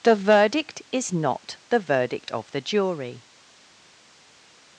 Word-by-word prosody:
"The 230 -1 +7
verdict 215 +9 +3
is 250 -7 -2
not 160 -4 -3
the 240 - +4
verdict 140 - -2
of 115 -1 -8
the 140 - -5
jury. 170 - -3
190 Hz, 115 wpm, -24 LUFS, 140-220 Hz, -, The